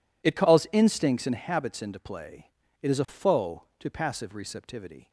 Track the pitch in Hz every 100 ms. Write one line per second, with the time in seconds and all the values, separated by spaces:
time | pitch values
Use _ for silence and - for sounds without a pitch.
0 | _ _ 160 - 185 160 - 214 220 -
1 | 147 123 139 117 - 170 131 - 104 95
2 | - 92 78 73 - _ _ _ 143 135
3 | - - 196 147 90 80 _ _ - -
4 | 156 - 101 104 98 104 - 120 92 69
5 | 64